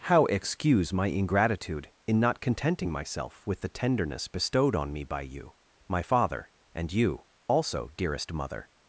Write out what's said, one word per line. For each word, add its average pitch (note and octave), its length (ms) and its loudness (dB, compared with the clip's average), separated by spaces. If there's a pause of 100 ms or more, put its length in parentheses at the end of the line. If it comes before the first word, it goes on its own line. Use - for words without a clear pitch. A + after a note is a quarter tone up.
How E3+ 200 6
excuse G2+ 640 2
my F#2+ 160 2
ingratitude F#2 800 0 (180)
in A2 120 2
not A#2+ 220 2
contenting C3+ 500 -2
myself D2 540 -8
with G2 160 -4
the F#2 80 -6
tenderness G2 580 -2
bestowed C3 480 0
on C#2+ 160 -2
me D2 120 -6
by C#2+ 180 -6
you, C2+ 320 -12 (340)
my F2+ 140 0
father, F#2+ 520 0 (220)
and E2 160 -4
you, G2 360 0 (220)
also, A#2+ 500 -2
dearest D2+ 340 -4
mother? C2+ 380 -8 (180)